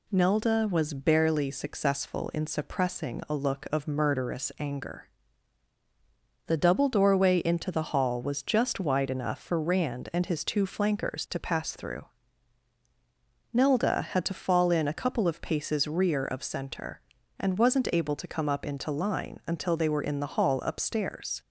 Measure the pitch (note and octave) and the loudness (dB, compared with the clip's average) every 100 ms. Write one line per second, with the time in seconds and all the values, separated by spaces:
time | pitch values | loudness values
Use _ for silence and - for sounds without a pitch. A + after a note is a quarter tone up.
0 | _ F#3+ F3+ G#3+ A3+ A3 G#3+ E3+ D3+ C#3 | _ 2 4 4 2 2 2 0 0 0
1 | C3+ D#3 D#3+ D#3 C#3 - D3 - C#3+ C#3 | 2 4 4 2 -2 -4 -8 -2 0 0
2 | - - - D3+ D#3 - - - F3+ - | -4 -4 -4 -2 -2 -4 -4 -2 -2 -2
3 | C#3 A#2+ - D3+ C#3 C3+ - D#3 D3 D3 | -6 -6 -4 0 0 -2 -2 -4 -2 0
4 | D3+ C3+ B2 B2+ - - D3 C#3+ - - | 2 2 -2 -4 -6 -4 -4 -4 -6 -10
5 | - _ _ _ _ _ _ _ _ _ | -16 _ _ _ _ _ _ _ _ _
6 | _ _ _ _ - D#3+ F3 G3+ C#4 G#3 | _ _ _ _ -2 2 4 4 2 4
7 | G3 F#3+ F#3 F#3 - E3+ - D#3+ D#3 C#3+ | 4 6 4 4 2 0 -2 -4 0 0
8 | C3 B2 C#3 C#3+ - G#3+ B3+ - E3 C3+ | 2 0 -4 -4 0 0 0 -2 0 0
9 | C3+ C3 A#2 - - E3+ D#3 F#3 D3+ B2 | 0 -2 -4 -6 -2 -2 2 2 0 -4
10 | - F3 F3 E3 - G#3 G3 - G#3 G#3 | -4 -2 0 -2 -2 -2 -2 0 0 0
11 | - - - - - E3 - - - B1 | -2 -4 -6 -6 -2 -4 -4 -8 -8 -8
12 | - _ _ _ _ _ _ _ _ _ | -10 _ _ _ _ _ _ _ _ _
13 | _ _ _ _ _ A3+ C#4 B3 - - | _ _ _ _ _ 2 4 4 2 0
14 | - F#3 - F#3+ - F3+ F3+ E3+ D3 - | 0 -2 -2 -6 2 4 4 4 2 0
15 | B3+ B3+ F3+ - - D3+ - D3+ D3 D#3+ | -2 2 0 0 -2 -2 0 -2 0 2
16 | F#3 C#3+ - - - C#3+ C3+ - - - | 2 2 -2 -4 -4 -6 -6 -8 -10 -12
17 | _ _ _ - F#3+ F#3 A#3+ C4 - E3+ | _ _ _ -2 -2 4 4 4 2 0
18 | D#3 D3 - - D3 C#3+ D3 C#3 - C#3+ | 0 -4 -4 -2 0 -2 -2 -4 -4 -2
19 | G3+ D#3+ - - - E3 - E3 D#3+ D3+ | -2 -2 -6 -10 -4 -2 0 0 2 2
20 | - C#3+ C#3+ - F3 C3+ - - - A3 | 0 -2 -2 0 2 2 -2 -4 -4 -2
21 | F#3+ - - - _ | -4 -6 -10 -10 _